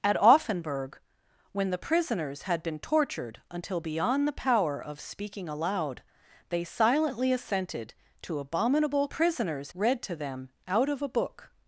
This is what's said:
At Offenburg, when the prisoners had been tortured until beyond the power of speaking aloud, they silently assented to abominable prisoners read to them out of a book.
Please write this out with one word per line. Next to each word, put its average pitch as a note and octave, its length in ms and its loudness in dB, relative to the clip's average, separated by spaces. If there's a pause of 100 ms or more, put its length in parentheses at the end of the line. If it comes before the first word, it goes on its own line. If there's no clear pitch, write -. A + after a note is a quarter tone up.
At G3+ 160 2
Offenburg, E3 800 4 (520)
when G3 180 0
the F3+ 80 0
prisoners F#3 680 -2
had E3+ 200 0
been D#3 160 -4
tortured E3 640 0 (100)
until F3 300 -4
beyond F3 460 0
the D4 40 0
power G#3 500 0
of D3 180 -10
speaking G3+ 480 -10
aloud, D#3 540 -2 (480)
they E3+ 140 0
silently B3+ 680 2
assented F#3 640 -2 (300)
to D#3 160 -4
abominable C4+ 680 0
prisoners G#3+ 680 -2
read A3+ 300 0
to F3 120 -6
them C3+ 340 -6 (180)
out A3+ 220 2
of C#4 120 -4
a C#4+ 60 -2
book. - 420 -4 (180)